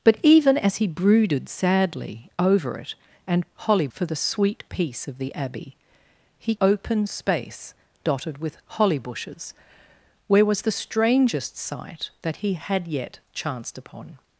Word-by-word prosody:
But 225 -1 +7
even 305 -3 +8
as 200 -7 +1
he 220 - +1
brooded 190 -2 +3
sadly 180 - -1
over 180 -8 +2
it - - -9 0.3
and 175 -1 -1
holly 200 -9 +2
for 180 - -4
the 160 -2 -4
sweet 200 +5 0
peace 155 -6 -4
of 130 -1 -10
the 135 0 -6
Abbey, 135 -3 -8 0.6
he 225 -1 -2
open 205 +2 +2
space 205 - -4 0.3
dotted 150 -1 -2
with 155 -1 -6
holly 200 -9 +2
bushes, 125 -1 -9 0.8
where 200 +1 +7
was 210 -2 +1
the 220 - 0
strangest 235 +5 +1
sight 165 - -7
that 160 -2 -3
he 205 -2 -2
had 185 +1 -3
yet 140 -6 -6
chanced 130 -7 -6
upon. - - -15
185 Hz, 145 wpm, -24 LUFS, 155-210 Hz, 0.8 s, even